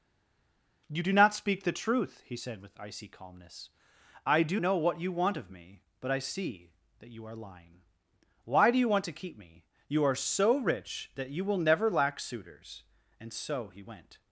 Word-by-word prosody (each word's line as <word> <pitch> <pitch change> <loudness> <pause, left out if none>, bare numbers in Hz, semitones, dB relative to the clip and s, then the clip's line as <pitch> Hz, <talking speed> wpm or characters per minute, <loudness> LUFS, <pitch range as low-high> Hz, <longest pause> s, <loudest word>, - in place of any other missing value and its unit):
"You 160 +3 -3
do 195 +2 0
not 205 +1 +9
speak 200 -2 -2
the 175 -2 0
truth," 235 +3 -2
he 120 - -8
said 115 -5 -9
with 100 - -21
icy 105 0 -11
calmness." 90 -2 -17 0.6
I 160 +2 +5
do 180 +7 -2
know 185 +2 +2
what 170 +1 0
you 185 +1 -3
want 180 +3 0
of 95 - -10
me, 90 +1 -20 0.2
but 130 - -7
I 135 0 +1
see 130 - -7 0.3
that 120 +2 -18
you 115 -1 -14
are 110 +1 -12
lying. 90 -5 -17 0.6
Why - - +6
do 255 - +2
you 250 - +4
want 200 -3 +2
to 170 -5 -8
keep 180 - -10
me? 85 -4 -22 0.2
You 150 +1 +2
are 135 -2 +3
so 200 - +3
rich 220 - -3
that 135 0 -7
you 170 +6 -4
will 200 -1 -1
never 165 +7 +4
lack 140 -4 +1
suitors." 105 -8 -11 0.3
And 115 +1 -13
so 120 -2 -5
he 100 +1 -18
went. - - -18
140 Hz, 195 wpm, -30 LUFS, -, 0.6 s, not